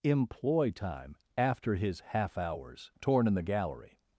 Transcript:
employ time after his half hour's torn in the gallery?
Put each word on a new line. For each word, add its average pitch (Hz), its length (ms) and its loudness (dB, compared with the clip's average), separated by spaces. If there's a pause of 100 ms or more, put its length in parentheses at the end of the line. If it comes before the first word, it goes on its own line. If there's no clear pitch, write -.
employ 143 680 2
time 73 440 -8 (220)
after 123 380 2
his 95 240 -2
half - 380 -4
hour's 85 540 -8 (100)
torn 127 260 4
in 101 80 4
the 90 80 0
gallery? 90 580 -4 (200)